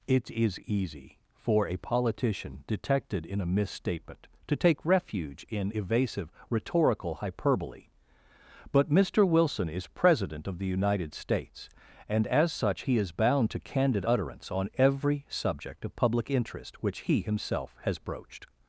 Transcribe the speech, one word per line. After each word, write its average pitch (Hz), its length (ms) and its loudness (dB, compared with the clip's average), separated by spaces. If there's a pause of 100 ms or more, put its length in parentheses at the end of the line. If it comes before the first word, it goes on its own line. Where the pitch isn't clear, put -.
It 127 240 2
is 113 300 0
easy 82 580 -4 (160)
for 107 320 2
a 90 100 -2
politician 117 880 -2
detected 104 580 -2
in 98 140 -4
a 92 60 0
misstatement 92 800 -2 (200)
to 151 80 0
take 170 300 2
refuge 101 640 -2
in 101 240 -2
evasive 104 580 0 (180)
rhetorical 113 680 0
hyperbole. 95 720 -2 (840)
But 139 200 4
Mister 190 360 4
Wilson 160 420 2
is 87 200 -4
President 95 580 2
of 90 120 -6
the 98 80 -2
United 92 480 0
States, - 540 -4 (400)
and 110 200 2
as 147 240 2
such 101 300 0
he 127 160 2
is 101 140 0
bound 120 400 2
to 98 80 -6
candid 131 460 0
utterance 92 460 -2
on 95 260 -2
every 139 520 2
subject - 560 -6
of - 120 -8
public 117 320 0
interest 120 540 -4
which 101 180 -2
he 131 220 0
himself 104 600 -4
has 92 160 -2
broached. - 480 -10 (220)